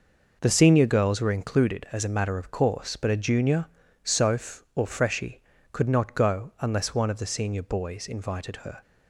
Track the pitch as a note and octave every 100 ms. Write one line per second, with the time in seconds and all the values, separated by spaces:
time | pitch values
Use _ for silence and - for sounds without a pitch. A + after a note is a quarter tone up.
0 | _ _ _ _ C3 - E3 D#3 B2 A2+
1 | G2+ G#2 A2 G2 - C#3 A#2+ G2 - A2
2 | G#2 G#2 G2 F#2 - - B2+ - - -
3 | A2 G#2+ G#2 A#2+ B2+ D#3 E3 _ _ _
4 | - - A2+ A#2+ - - _ - G#2+ -
5 | A#2+ - - - _ _ _ - B2 B2+
6 | A2+ - A2 F#2+ C3 _ A#2+ G#2+ - A#2+
7 | A2 G#2 G#2 - G#2 G2+ F2+ G2+ F2 F#2
8 | - G#2+ G2 F#2 - - - - _ _